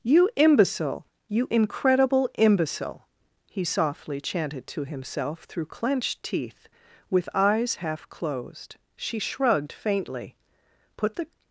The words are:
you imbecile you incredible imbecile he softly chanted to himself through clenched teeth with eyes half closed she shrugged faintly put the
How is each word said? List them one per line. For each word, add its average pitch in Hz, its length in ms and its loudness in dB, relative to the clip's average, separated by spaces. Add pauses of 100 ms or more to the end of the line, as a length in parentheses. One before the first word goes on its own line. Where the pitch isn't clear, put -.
you 330 320 6
imbecile 202 680 4 (220)
you 226 240 -2
incredible 262 800 2
imbecile - 720 2 (380)
he - 180 -6
softly 156 600 -2
chanted 147 480 -6
to 147 160 -6
himself 135 580 -6
through - 240 -6
clenched - 560 -4
teeth - 460 -6 (420)
with 180 240 0
eyes 214 420 0
half 156 320 -6
closed - 680 -8 (180)
she - 240 -8
shrugged 196 540 -2
faintly 151 640 -4 (600)
put 214 200 -4
the 320 120 -4 (240)